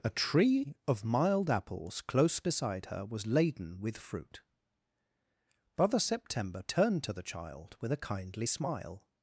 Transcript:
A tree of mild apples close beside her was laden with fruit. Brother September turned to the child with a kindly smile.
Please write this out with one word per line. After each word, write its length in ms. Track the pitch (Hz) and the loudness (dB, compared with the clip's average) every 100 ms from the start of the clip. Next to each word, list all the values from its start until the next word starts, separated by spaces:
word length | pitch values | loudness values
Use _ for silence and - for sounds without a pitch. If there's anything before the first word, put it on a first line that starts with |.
A 60 | 110 | -2
tree 640 | - - 147 254 269 139 - - | -2 2 6 6 4 0 -4 -2
of 180 | 110 | 0
mild 460 | 110 120 175 196 175 | 2 4 4 4 2
apples 500 | 107 - 92 85 - | 0 0 -8 -6 -8
close 380 | - 123 165 - | 0 4 4 4
beside 480 | 180 - 120 95 - | -2 0 -2 -4 -6
her 180 | 92 | -8
was 220 | 104 113 107 | -6 -6 0
laden 520 | 139 165 127 82 92 | 2 2 -2 -10 -6
with 200 | 107 110 | -6 -6
fruit. 420 | - 92 - - _ _ _ _ _ _ _ _ _ _ _ _ _ | -10 -10 -10 -20 _ _ _ _ _ _ _ _ _ _ _ _ _
Brother 240 | - 196 233 | 2 4 4
September 640 | - 233 _ 127 95 92 | 2 -2 _ -4 -2 -6
turned 400 | - - 220 180 | -2 2 4 4
to 100 | - | -2
the 80 | 95 | -6
child 560 | - 85 82 71 80 - | -8 -8 -8 -10 -14 -8
with 100 | 117 | -4
a 120 | 143 | -4
kindly 440 | - 98 95 101 | -2 -6 -6 -4
smile. 640 | 117 - 175 123 - 98 _ _ | -4 -2 -4 -4 -8 -12 _ _